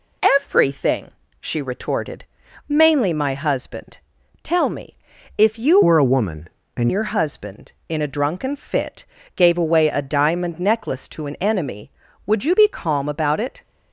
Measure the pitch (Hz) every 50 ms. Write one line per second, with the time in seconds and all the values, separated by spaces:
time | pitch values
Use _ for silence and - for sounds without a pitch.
0 | _ _ _ _ - 254 539 554 - - - - 156 139 139 - - 156 131 101
1 | - - _ _ _ _ _ _ - - - 156 139 131 123 _ - - 139 117
2 | 110 107 104 - - _ _ _ _ _ - - _ - 285 302 320 320 320 285
3 | 233 185 160 151 147 139 135 139 151 156 139 131 - - - 95 - - - -
4 | _ _ _ _ _ _ _ _ _ - 339 359 311 226 165 113 - - _ _
5 | _ _ _ - - - - - 214 214 - 226 226 285 349 403 403 170 165 156
6 | 143 123 127 135 110 87 78 76 80 - _ _ _ _ _ - 120 120 180 202
7 | 220 190 202 214 160 147 - - - 101 95 - 131 - _ _ _ - 165 156
8 | 151 143 131 147 143 147 170 190 - 262 285 - - - - 147 95 - _ -
9 | - _ _ - - - _ - 180 175 170 175 170 156 165 160 156 151 - 139
10 | 143 135 151 143 143 156 170 175 175 175 160 151 180 196 226 - - 160 131 -
11 | - - - - 151 143 143 - 185 208 220 196 147 131 101 104 113 - _ _
12 | _ _ _ _ _ - 214 208 226 294 359 - 427 415 - - - 170 151 139
13 | 139 147 147 - 156 147 151 180 226 269 _ - _ _ _ _ _ _